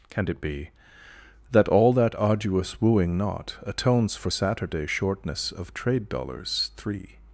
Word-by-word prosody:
Can - - -3
it - - -5
be 75 -1 -7 0.8
That - - +6
all 115 +5 +7
that 115 -3 +3
arduous 100 -3 0
wooing 95 -6 +3
not 100 -2 -5
atones 120 -4 +1
For - - -5
Saturday 75 -2 -2
shortness 95 +4 -2
of 90 +1 -12
trade 120 -4 -2
dollars 65 -1 -3
three? 95 -9 -9
100 Hz, 140 wpm, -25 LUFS, 90-110 Hz, 0.8 s, all